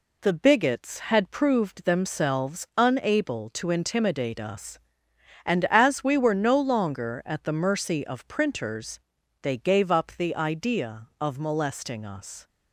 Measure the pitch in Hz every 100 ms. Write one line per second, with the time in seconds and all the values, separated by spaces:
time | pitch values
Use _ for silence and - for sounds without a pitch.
0 | _ _ 208 165 269 285 156 117 - -
1 | - 220 190 - 294 254 202 - - 175
2 | 185 - 147 131 135 170 - - 247 262
3 | 214 214 185 117 107 - 170 170 165 233
4 | 214 147 117 113 107 98 - - _ _
5 | _ _ _ - - 180 180 214 262 277
6 | 262 285 240 196 220 277 269 240 170 131
7 | 117 120 - 156 - 156 185 196 - 160
8 | - 131 - - 302 - 113 110 110 -
9 | _ _ _ _ 143 127 - 196 185 165
10 | - - 175 - 156 160 240 226 117 110
11 | 113 _ 151 131 156 156 147 - - 113
12 | 107 98 - - - _ _